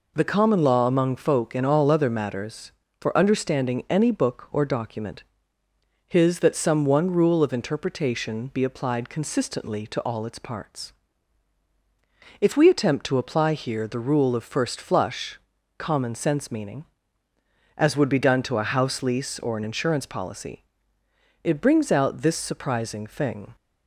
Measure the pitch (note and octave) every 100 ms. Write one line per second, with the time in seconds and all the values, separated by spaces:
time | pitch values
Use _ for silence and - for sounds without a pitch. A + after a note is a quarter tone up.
0 | _ D3 D#3 G3 A3 G3+ C#3+ B2 B2 C3
1 | C3 B2+ - C3+ A2+ B2+ C3+ D3+ C#3+ D#3
2 | C3+ A2+ G#2 G2 G#2+ - - _ _ _
3 | - - G3+ G#3+ - D3 B2+ B2 - F#3
4 | A#3+ G#3+ B2 - - - C#3+ B2+ A2 -
5 | G#2+ - _ _ _ _ _ _ _ _
6 | _ F3+ E3+ F3 E3 - F3+ D#3 C#3+ C#3+
7 | F#3 F3 E3+ E3+ C#3+ B2 - D3+ - -
8 | C#3 A#2 - A2 B2+ C3 C3 - C3+ A#2+
9 | A#2+ - D3+ - C4 - C3 G#2 G#2+ -
10 | - A#2 A2+ - - A2 - - - _
11 | _ _ _ _ _ _ _ _ _ _
12 | _ _ - - G3+ - E4+ F4+ G3 C#3
13 | - C3 - D#3+ D#3 D#3 - A2 A2 A#2+
14 | A#2+ D3+ C3 A#2+ - C#3+ A#2+ - - F3
15 | F#2 - - - _ _ _ _ - D3
16 | A#2+ A2+ D#3 D3 - A2+ G2+ A#2+ D#3+ _
17 | _ _ _ _ _ _ _ - D3+ C#3
18 | C#3 C3+ C3+ B2+ - A#2 G#2+ C3 C3 -
19 | C3 B2 C#3 - A#2+ A2 G#2+ A2 E3 D3+
20 | - A2 F#2 - - - _ _ _ _
21 | _ _ _ _ E3 D3+ B3 D#4+ D4 D#3
22 | C3+ C3 D3+ E3 - D#3 D3+ A#2+ A2+ G#2+
23 | G#2+ - C#3 G2+ G#2 - _ _